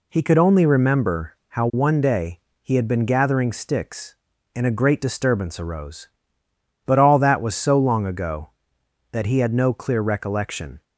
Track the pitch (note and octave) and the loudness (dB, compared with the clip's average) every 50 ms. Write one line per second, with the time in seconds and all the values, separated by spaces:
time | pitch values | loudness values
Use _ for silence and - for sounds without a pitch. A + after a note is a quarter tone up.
0 | _ _ - E3 D3 - D#3+ D#3+ E3+ F#3+ G3 F#3+ E3+ D3+ C#3+ C3 B2+ C3 C#3 C#3 | _ _ -4 -4 2 2 4 4 6 6 6 4 4 4 4 4 4 2 2 2
1 | A2+ G2 E2+ E2 E2 - _ _ _ _ - B2 A#2 A#2+ A#2+ A#2+ C3+ D3+ D#3 D3+ | 0 0 -2 -2 -6 -8 _ _ _ _ -4 -2 -2 -2 0 0 0 0 0 2
2 | C3+ C#3 A#2+ F#2+ E2+ E2+ E2+ _ _ _ _ _ _ - C3 B2+ A#2 A2 B2 A#2 | 2 0 0 0 -2 -6 -10 _ _ _ _ _ _ -2 0 0 0 0 0 -2
3 | A#2 G#2+ B2+ C3 C#3 C3 C3+ C3 B2+ A#2+ G#2+ - - - D3 A2 D#2 _ - - | 0 0 2 2 2 2 2 0 0 -2 -4 -8 -6 -4 -4 -4 -4 _ -14 -18
4 | - - _ _ _ _ _ _ _ _ _ A#2 A#2+ B2 A2+ G#2 B2+ C#3 D3 C3+ | -18 -18 _ _ _ _ _ _ _ _ _ -4 -2 -2 0 0 2 2 2 0
5 | - B2+ - - - C3 B2 G2+ F#2+ F2 - - E2+ E2 E2 D#2 D2 D2 D2 - | -2 -6 -6 -2 0 0 0 0 -2 -6 -8 -8 -8 -8 -8 -10 -10 -12 -14 -18
6 | - _ _ _ _ _ _ _ _ _ _ _ _ _ _ _ _ - C3 C3 | -20 _ _ _ _ _ _ _ _ _ _ _ _ _ _ _ _ 0 2 4
7 | C#3 C#3+ D3 C3+ C3+ C#3 C#3 E2 G#2+ A2+ - - - D3 C#3 C#3 C3+ C3 A#2 A2 | 6 6 6 4 4 2 2 0 -2 -6 -6 -4 0 2 2 2 2 2 0 0
8 | G2+ F#2+ F#2 F2+ F2+ E2 D#2 D2+ D#2 _ _ _ _ _ _ _ _ _ _ _ | -2 -4 -4 -4 -6 -6 -6 -8 -10 _ _ _ _ _ _ _ _ _ _ _
9 | _ _ - A#2 G#2+ G2+ B2+ C3 B2 A2+ A2+ A#2+ B2+ C3 A#2+ - - - B2+ A2+ | _ _ -8 -6 -2 0 0 0 0 0 0 0 0 0 -2 -2 -4 -2 -2 -2
10 | G#2+ G#2+ G#2 G2+ - G2+ G2+ G#2 G#2 - - - E2 C#2+ C#2+ D2+ _ _ _ | 0 -2 -4 -4 -4 -4 -4 -4 -4 -6 -8 -12 -12 -12 -14 -18 _ _ _